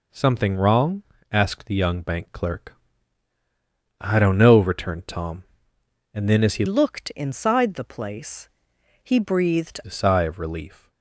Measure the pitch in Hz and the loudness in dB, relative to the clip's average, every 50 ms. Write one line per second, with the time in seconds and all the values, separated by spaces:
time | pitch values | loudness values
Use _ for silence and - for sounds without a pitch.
0 | _ _ _ - - 135 123 110 107 101 95 92 95 101 110 120 139 165 190 202 | _ _ _ -2 0 0 0 2 -2 -2 0 2 2 4 4 4 2 0 -4 -6
1 | _ _ _ _ _ _ - 104 101 95 - _ - - 101 98 92 87 87 90 | _ _ _ _ _ _ 0 0 0 0 -2 _ -8 -6 -2 0 0 0 -2 -4
2 | 87 - 85 85 82 _ - - - 87 82 82 _ - _ _ _ _ _ _ | -6 -6 -6 -6 -8 _ -8 -6 -4 -4 -4 -6 _ -20 _ _ _ _ _ _
3 | _ _ _ _ _ _ _ _ _ _ _ _ _ _ _ _ _ _ _ _ | _ _ _ _ _ _ _ _ _ _ _ _ _ _ _ _ _ _ _ _
4 | - 95 107 110 104 98 95 98 110 120 117 110 95 92 90 - - 92 82 85 | -6 -2 2 2 4 4 4 6 8 8 8 8 6 2 -2 -4 -6 -8 -8 -8
5 | - - - 90 85 85 82 95 92 _ _ _ _ _ _ _ _ _ _ _ | -10 -10 -10 -8 -8 -8 -10 -12 -16 _ _ _ _ _ _ _ _ _ _ _
6 | _ _ - 107 101 101 107 110 110 104 - - 104 190 202 277 - - - - | _ _ -8 -4 0 2 2 4 2 0 0 0 -2 0 2 2 0 0 -2 -14
7 | _ - - - 147 139 127 - - 220 233 254 247 214 170 - 120 _ - - | _ -16 -12 -8 -8 -8 -8 -2 -2 0 2 2 0 -2 -4 -8 -12 _ -10 -10
8 | 110 101 104 113 151 - - - - _ _ _ _ _ _ _ _ _ _ _ | -10 -8 -10 -12 -14 -16 -18 -20 -20 _ _ _ _ _ _ _ _ _ _ _
9 | _ - 254 247 202 - 190 180 180 175 165 165 160 - - - - 98 - - | _ -2 0 0 0 0 0 0 0 0 0 -2 -4 -6 -14 -18 -16 -14 -10 -2
10 | - 98 95 90 85 80 80 - 82 80 82 85 76 78 - _ _ _ _ _ | 0 2 2 2 0 -2 -4 -6 -8 -8 -8 -8 -10 -14 -18 _ _ _ _ _